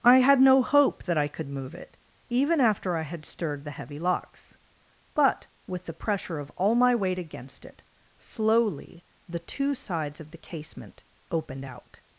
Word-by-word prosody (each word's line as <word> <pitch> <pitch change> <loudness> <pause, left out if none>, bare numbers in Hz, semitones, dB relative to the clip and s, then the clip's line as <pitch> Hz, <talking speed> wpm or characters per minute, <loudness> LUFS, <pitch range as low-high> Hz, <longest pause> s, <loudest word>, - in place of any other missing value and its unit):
I 245 +2 +9
had 265 +1 +6
no 265 0 +8
hope 290 +2 +4
that 175 -4 0
I 145 -1 +2
could 145 - -7
move 135 -1 -6
it, - - -13 0.3
even 280 +7 +2
after 205 -8 +2
I 160 - -2
had 155 0 -8
stirred 145 -4 -5
the 145 - -5
heavy 145 +1 -9
locks; 180 +2 -3 0.6
but, 285 -3 +3 0.2
with 180 0 -6
the 165 - -6
pressure 185 -3 -2
of 145 0 -8
all 200 +5 +3
my 250 0 +5
weight 185 -4 0
against 150 -6 -9
it, - - -16 0.4
slowly 220 -6 0 0.2
the 170 0 -3
two 275 +11 -2
sides 160 - -2
of 155 0 -11
the 170 - -12
casement 160 -1 -10 0.3
opened 135 -5 -4
out. 130 - -13
180 Hz, 175 wpm, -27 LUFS, 155-240 Hz, 0.6 s, I